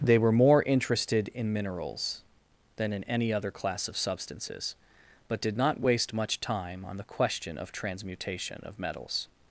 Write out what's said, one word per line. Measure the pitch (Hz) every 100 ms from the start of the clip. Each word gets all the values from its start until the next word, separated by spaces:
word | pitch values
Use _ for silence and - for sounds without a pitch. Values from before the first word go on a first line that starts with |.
They | 123 117
were | 113
more | 113 131 147
interested | - 135 - - - 113 104
in | - 110
minerals | 107 101 90 78 55 - - _ _ _ _ _ -
than | 107
in | 101
any | - 120 117
other | 107 101
class | - 98 92 -
of |
substances, | - - 92 - 73 - 50 - - _ _ - - _
but | 110
did | 110
not | 104 139 -
waste | 127 117 -
much | 110 107 -
time | - 107 90 92 95
on | 95
the |
question | - - 120 - 90 73
of | 87
transmutation | - 104 92 101 92 - 92 - -
of | - 107
metals. | 87 73 - - - _ _